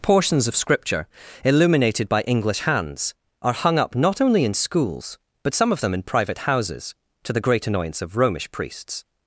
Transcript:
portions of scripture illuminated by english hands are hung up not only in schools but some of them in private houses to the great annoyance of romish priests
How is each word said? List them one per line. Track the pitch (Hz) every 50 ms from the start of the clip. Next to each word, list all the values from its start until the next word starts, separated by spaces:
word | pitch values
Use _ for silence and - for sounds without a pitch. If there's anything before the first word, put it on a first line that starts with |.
portions | - - 196 196 175 - 175 143 113
of | 117 -
scripture | - - - 151 - _ - 98 80 - _ _ - - - - - -
illuminated | 131 139 151 170 175 165 143 127 113 107 - 110 -
by | 110 107
english | - - 123 117 104 107 101
hands | - - 165 147 113 85 73 71 - - - - _ _ _ _ _
are | - 123 120
hung | - - 170 165 156
up | 131 - -
not | 120 143 185 196 -
only | 269 262 233 196 139
in | 104 101
schools | - - - - 175 139 98 73 62 - - - _ _ _ _ _ _
but | 143 -
some | - 175 233
of | 202 139
them | - 101 92
in | 92
private | 92 - - 120 104 - - -
houses | - - 135 127 110 90 - 60 - - - _ _ _ _ _ _
to | - 113
the | 113
great | 101 123 123 110 -
annoyance | 110 104 92 85 80 78 -
of | 92 85 95
romish | 113 127 120 87 73 - -
priests | - - 78 64 - - - - - - - _ _ _ _